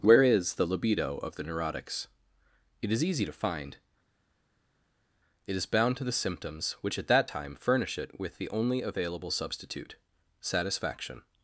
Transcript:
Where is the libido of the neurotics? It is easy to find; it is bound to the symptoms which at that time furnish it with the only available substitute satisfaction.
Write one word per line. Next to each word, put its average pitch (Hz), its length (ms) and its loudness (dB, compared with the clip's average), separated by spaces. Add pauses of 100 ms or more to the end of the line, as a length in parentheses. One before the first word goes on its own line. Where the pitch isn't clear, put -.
Where 113 220 10
is 107 320 4
the 95 100 2
libido 85 540 0
of - 160 -6
the 78 80 -8
neurotics? 80 640 -6 (760)
It 104 100 -2
is 117 120 2
easy 165 200 0
to - 200 -4
find; 76 340 -4 (1700)
it 98 80 -4
is 92 120 -2
bound 117 320 2
to 135 60 -6
the 123 140 -2
symptoms 82 640 -6
which 98 180 -4
at 92 80 -8
that 131 220 4
time 71 300 -8
furnish 123 420 0
it 71 200 -8
with 92 200 -8
the 92 140 -6
only 123 280 0
available 87 500 -4
substitute - 680 -8 (440)
satisfaction. 87 840 -4 (200)